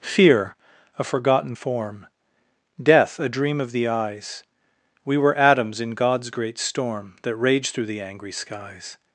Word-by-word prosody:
"Fear, - - +5 0.4
a - - -2
forgotten 130 -2 0
form; 110 - -7 0.7
Death, 155 +1 +5
a 135 -6 -3
dream 140 +3 -2
of 120 -3 -7
the 120 -1 -1
eyes; 105 -2 -5 0.6
We 140 +1 0
were 145 0 +4
atoms 125 -6 +4
in 115 0 -5
God's 125 +2 0
great 115 -1 -7
storm 105 -8 -5
That 120 -2 -4
raged 130 +3 +1
through 120 -3 -4
the 105 -1 -8
angry 100 0 -12
skies!" 100 -3 -11
120 Hz, 150 wpm, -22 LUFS, 105-135 Hz, 0.7 s, Fear